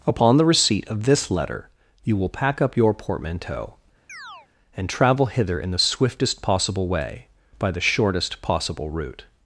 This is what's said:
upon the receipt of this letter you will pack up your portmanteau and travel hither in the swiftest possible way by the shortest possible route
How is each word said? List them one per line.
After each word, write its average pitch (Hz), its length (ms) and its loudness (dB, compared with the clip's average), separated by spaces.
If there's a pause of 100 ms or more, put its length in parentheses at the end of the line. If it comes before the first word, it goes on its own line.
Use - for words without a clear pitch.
upon 123 300 6
the 160 80 6
receipt 160 420 2
of 107 160 -6
this 139 260 2
letter 73 400 -4 (340)
you 110 140 2
will 95 120 0
pack 139 300 -2
up 135 160 0
your 110 200 4
portmanteau 78 800 -6 (1000)
and 98 140 -6
travel 131 380 2
hither 92 320 -2
in 92 100 -6
the 90 80 -2
swiftest - 640 -2
possible 95 460 0
way 87 400 -4 (320)
by 101 120 0
the 87 100 -6
shortest 95 600 0
possible 80 480 -4
route 76 380 -8 (180)